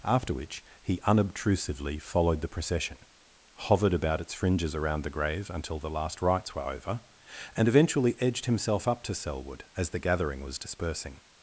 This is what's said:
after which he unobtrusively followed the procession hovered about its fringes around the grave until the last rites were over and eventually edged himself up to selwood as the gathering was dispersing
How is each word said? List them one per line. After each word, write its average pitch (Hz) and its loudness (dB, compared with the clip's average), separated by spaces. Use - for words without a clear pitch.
after 113 2
which 71 -8
he 90 -2
unobtrusively 92 2
followed 85 2
the 82 -4
procession - -4
hovered 98 4
about 80 0
its - -10
fringes 87 2
around 78 0
the 73 -4
grave 76 -2
until 80 -6
the 78 -6
last 78 -4
rites 90 2
were 69 -4
over 69 -6
and 117 4
eventually 127 6
edged 123 0
himself 110 0
up 123 0
to 101 -4
selwood 67 -8
as 92 -2
the 90 -6
gathering 80 0
was 67 -8
dispersing 78 -8